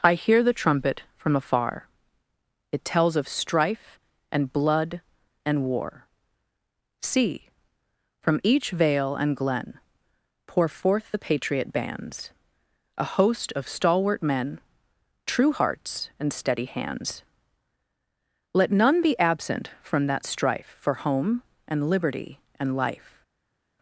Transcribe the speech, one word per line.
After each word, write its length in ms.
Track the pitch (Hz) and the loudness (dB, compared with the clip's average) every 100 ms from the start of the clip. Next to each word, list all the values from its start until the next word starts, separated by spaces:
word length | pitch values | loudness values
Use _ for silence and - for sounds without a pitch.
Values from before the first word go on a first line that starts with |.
I 120 | 175 | 4
hear 260 | 175 - 226 | 2 4 4
the 180 | 240 240 | 4 2
trumpet 440 | 165 143 139 - - | 2 2 0 -4 -12
from 200 | _ 156 | _ 0
afar; 520 | 143 - 123 117 - - _ _ _ _ _ _ _ _ | 0 2 0 0 -6 -16 _ _ _ _ _ _ _ _
It 120 | 143 | -6
tells 320 | - 170 170 | 0 2 4
of 220 | 156 135 - | 2 -4 -8
strife 640 | - 165 160 220 - - _ _ _ | -2 2 2 -2 -10 -20 _ _ _
and 200 | 147 135 | -2 0
blood 500 | 147 151 156 160 175 _ _ _ _ | 0 2 2 0 -8 _ _ _ _
and 180 | 151 147 | -2 -2
war. 440 | 131 123 80 - _ _ _ _ _ _ _ _ _ _ | 0 -2 -4 -12 _ _ _ _ _ _ _ _ _ _
See! 460 | - 262 226 - _ _ _ _ _ _ _ _ | -2 0 0 -2 _ _ _ _ _ _ _ _
from 200 | - 151 | 0 2
each 280 | 208 269 - | 2 2 0
vale 440 | 170 156 143 139 | 2 2 2 -2
and 220 | 139 147 139 | 0 0 0
glen 400 | 135 127 - - _ _ _ _ _ _ - | -2 -2 -6 -16 _ _ _ _ _ _ -4
Pour 200 | - 165 | 0 0
forth 460 | - 190 208 - | 0 0 0 -2
the 140 | 208 | -10
patriot 480 | - 147 - 135 - | -2 -2 0 -4 -2
bands 580 | - - - - - - _ _ _ _ _ _ - | -4 -4 -8 -10 -14 -18 _ _ _ _ _ _ -6
A 80 | |
host 460 | 156 - 196 233 - 139 | -4 2 2 0 -6 -8
of 180 | - | -8
stalwart 480 | - 175 180 196 208 | 0 2 2 0 -2
men, 380 | 151 135 131 160 _ _ _ _ _ _ - | 0 -2 -4 -8 _ _ _ _ _ _ -6
True 240 | - 285 | 2 2
hearts 600 | 277 110 - - - - _ | 2 -2 -2 -10 -12 -12 _
and 160 | 147 | -4
steady 340 | - - 120 123 | -2 -2 -2 -4
hands. 580 | 123 92 67 - - _ _ _ _ _ _ _ _ _ _ _ _ _ | -6 -8 -8 -8 -10 _ _ _ _ _ _ _ _ _ _ _ _ _
Let 160 | 185 185 | 0 2
none 300 | 196 233 349 | 4 4 4
be 180 | 330 - | 2 2
absent 520 | 170 165 - - - - | 0 0 -4 -6 -8 -18
from 240 | - 147 143 | -4 0 0
that 180 | 139 | -2
strife 520 | - - 135 113 - - | -6 -2 0 -2 -8 -6
For 160 | - | -4
home, 480 | 131 147 135 170 240 _ _ - | -2 0 0 0 -2 _ _ -6
and 220 | 151 147 | -2 0
liberty, 520 | 185 165 127 - 139 _ _ | 0 -2 -4 -12 -16 _ _
and 200 | 135 135 | -2 0
life. 400 | 127 - - _ _ _ _ _ _ _ | -2 -4 -18 _ _ _ _ _ _ _